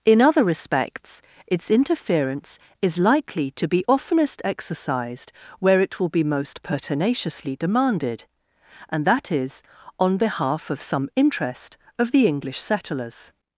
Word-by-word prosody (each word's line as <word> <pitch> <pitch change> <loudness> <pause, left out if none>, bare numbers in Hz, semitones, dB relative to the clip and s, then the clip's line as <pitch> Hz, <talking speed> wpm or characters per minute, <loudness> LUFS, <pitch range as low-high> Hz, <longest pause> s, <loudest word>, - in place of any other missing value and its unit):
In 220 0 +7
other 300 +3 +7
respects, 170 -6 -2 0.2
its 180 -2 -3
interference 195 - +1 0.2
is 180 -4 +1
likely 180 - +2
to 140 +5 -2
be 175 +3 +1
oftenest 300 +3 +2
exercised 130 -10 -4 0.3
where 190 0 +5
it 190 - -1
will 180 -2 0
be 165 +1 +1
most 145 -2 -3
pertinaciously 150 - -2
demanded, 170 - 0 0.6
and 155 -1 -2
that 240 - +2
is, 135 -2 -2 0.4
on 185 +1 +3
behalf 155 -9 -1
of 145 - -4
some 140 -1 -2
interest 265 - 0 0.2
of 240 0 0
the 265 -6 +6
English 140 -3 -3
settlers. 145 - -4
175 Hz, 135 wpm, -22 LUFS, 140-225 Hz, 0.6 s, In